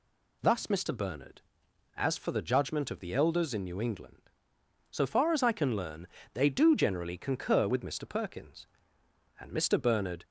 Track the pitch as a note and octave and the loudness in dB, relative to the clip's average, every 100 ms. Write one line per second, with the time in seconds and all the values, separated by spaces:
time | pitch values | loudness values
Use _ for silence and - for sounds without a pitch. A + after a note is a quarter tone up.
0 | _ _ _ _ - A#3 - G3 - A2+ | _ _ _ _ 2 2 0 -2 -2 -2
1 | F#2+ D2+ - - _ _ _ _ _ - | -2 -4 -12 -20 _ _ _ _ _ -2
2 | C3+ - - A#2 E2+ B2+ C#3 D3+ C#3+ G2 | -2 -2 -2 -2 2 2 2 -2 -2 -6
3 | E2+ A#2 D#3+ E3+ D#3+ A2+ F#2 F2+ A#2+ G2 | -2 2 2 2 -2 -2 -2 -2 -2 -4
4 | - - _ _ _ _ _ _ _ - | -10 -20 _ _ _ _ _ _ _ -4
5 | C#3+ A#3 D#4+ D#4+ A#3+ A3 C#3 G#2+ E2+ D#2 | 0 2 2 2 0 0 0 0 -4 -8
6 | F2 - - - C#3+ C3+ E4 B3+ B2 F2+ | -14 -18 -12 0 0 4 4 6 2 2
7 | F2 F2+ - C3 - F#3 G#2 B2 E2+ - | -2 -4 -4 -4 2 2 4 0 -2 -8
8 | - A3+ G#3+ - D2 - - _ _ _ | -6 -6 -6 -8 -14 -20 -20 _ _ _
9 | _ _ _ - - A#2+ - F3+ A#2+ A2 | _ _ _ -18 -6 -4 0 2 2 2
10 | F#2+ F2 - | 0 -4 -10